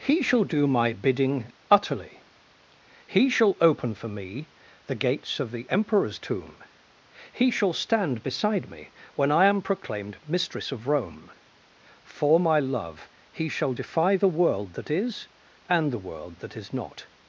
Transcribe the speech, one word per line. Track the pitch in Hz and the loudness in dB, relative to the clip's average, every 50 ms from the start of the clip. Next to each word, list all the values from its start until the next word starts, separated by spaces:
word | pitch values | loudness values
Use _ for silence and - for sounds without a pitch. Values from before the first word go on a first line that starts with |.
| - | 2
He | - 294 370 254 | 2 2 2 2
shall | - 254 233 196 | 2 2 2 2
do | 127 165 147 147 | 2 2 2 2
my | 143 131 120 117 117 113 | 4 4 2 2 2 0
bidding | 101 101 139 127 131 135 131 139 131 113 - - _ _ _ | 0 0 0 2 2 2 0 0 -2 -4 -8 -14 _ _ _
utterly. | 202 - - - 147 101 82 - - - - _ _ _ _ _ _ _ _ _ _ _ _ - - - - | 4 4 4 -2 -6 -6 -6 -12 -18 -20 -20 _ _ _ _ _ _ _ _ _ _ _ _ -20 -20 -20 -20
He | - - 190 262 269 | 0 2 2 2 4
shall | - - 233 202 185 - | 4 4 4 2 4 4
open | 170 165 147 - - 117 107 | 4 4 4 2 -2 -4 -4
for | - - | -4 -8
me | 113 104 104 98 92 98 135 160 _ _ _ - - - _ _ | -8 -6 -6 -8 -8 -8 -10 -10 _ _ _ -20 -20 -20 _ _
the | - 131 | -8 -4
gates | 104 - 123 139 151 - - - - | -2 0 0 0 -2 -4 -8 -4 -4
of | 135 113 | -4 -4
the | 117 117 120 - | -4 -8 -4 -2
Emperor's | - 202 214 - 220 202 147 107 98 | -2 -2 0 2 2 2 2 0 -4
Tomb. | - - - 120 95 87 - - - - - _ _ _ _ _ _ _ _ - - - - | -8 -4 -4 -4 -4 -4 -10 -18 -20 -20 -20 _ _ _ _ _ _ _ _ -20 -20 -20 -20
He | - - 247 262 | -2 0 0 0
shall | - - 208 185 | 2 2 0 0
stand | 160 - - - 226 220 196 151 127 107 - | 0 -2 0 0 0 0 2 0 -2 -2 -4
beside | 131 - - - 208 220 185 120 | -6 -4 0 0 0 0 0 -4
me | 113 92 78 78 - _ - - - - | -6 -14 -16 -16 -18 _ -20 -20 -10 -2
when | - 139 143 | 0 2 2
I | 147 165 185 | 4 4 4
am | 196 202 202 | 4 4 2
proclaimed | 185 - 196 - - - 110 104 101 101 98 - - | 0 -2 -4 -4 -2 -6 -6 -6 -6 -8 -10 -12 -6
mistress | 147 160 180 - - - 110 - - | -4 -2 -2 -2 -4 -6 -8 -6 -6
of | 135 110 113 | -8 -6 -2
Rome! | 131 151 139 104 85 73 78 - - - - _ _ _ _ _ _ _ _ _ - - _ | 0 0 0 0 -4 -10 -16 -18 -20 -20 -20 _ _ _ _ _ _ _ _ _ -20 -20 _
For | _ - - - 151 143 160 175 | _ -20 -6 -2 2 4 4 4
my | 180 165 156 151 | 4 4 2 2
love | 139 131 135 113 87 82 78 - - - _ _ _ _ | 2 2 -2 -2 -4 -6 -10 -12 -20 -20 _ _ _ _
he | _ - 160 | _ -6 -4
shall | 151 - - 160 135 127 | -4 -2 -2 -2 -2 -2
defy | 127 123 - - 160 165 185 202 | -4 -6 -2 0 2 2 2 4
the | 185 208 190 | 4 2 2
world | 156 160 180 156 113 98 104 92 90 | 4 4 2 2 2 0 -4 -6 -8
that | - 110 - | -10 -4 -2
is | 147 175 226 247 - - - - _ _ _ _ _ _ _ | -2 -2 -2 -4 -6 -10 -14 -18 _ _ _ _ _ _ _
and | - 180 170 156 147 | 0 0 2 2 0
the | 123 107 | -2 -2
world | 92 90 82 78 78 90 85 80 | -6 -6 -8 -8 -8 -10 -12 -12
that | - 104 - | -12 -10 -10
is | 113 101 - | -10 -10 -6
not." | - 127 95 73 - - - - _ _ _ | -6 -6 -6 -6 -10 -16 -20 -20 _ _ _